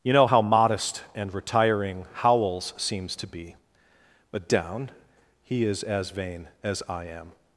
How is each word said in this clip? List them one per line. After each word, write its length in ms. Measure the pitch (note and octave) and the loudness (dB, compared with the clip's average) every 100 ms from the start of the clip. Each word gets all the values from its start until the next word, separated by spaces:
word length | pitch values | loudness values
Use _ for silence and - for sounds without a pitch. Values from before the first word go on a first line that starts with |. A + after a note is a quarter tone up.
You 100 | B2+ | 6
know 120 | C#3 | 6
how 180 | B2+ A#2+ | 8 6
modest 640 | G#2 A2 A2+ G#2+ - - - | 6 6 6 2 -4 -8 -12
and 200 | A2 G2+ | -8 -6
retiring 720 | F#2+ - A2+ A2 G#2 G2 F#2 F2+ | -6 -2 2 2 2 -2 -6 -12
Howells 600 | - A#2+ A#2+ G2+ F2+ - - | 0 2 4 2 -4 -10 -10
seems 400 | - G2+ F#2 - | -8 -6 -8 -10
to 100 | F2+ | -12
be, 300 | F2 E2 - _ _ _ _ _ _ _ | -12 -14 -20 _ _ _ _ _ _ _
but 180 | G#2 F2+ | -10 0
down 440 | A2+ E2+ G#2+ C3+ - _ _ _ _ | 0 0 -10 -12 -14 _ _ _ _
he 220 | _ B2+ | _ -2
is 180 | A2 G2 | -2 -2
as 280 | A2 G2+ F#2 | -4 -4 -4
vain 380 | F#2 F#2 F2 E2 _ | -8 -8 -10 -16 _
as 200 | G#2 F#2+ - | -6 -6 -8
I 160 | F2 E2+ | -10 -10
am. 260 | E2 E2 _ _ | -14 -18 _ _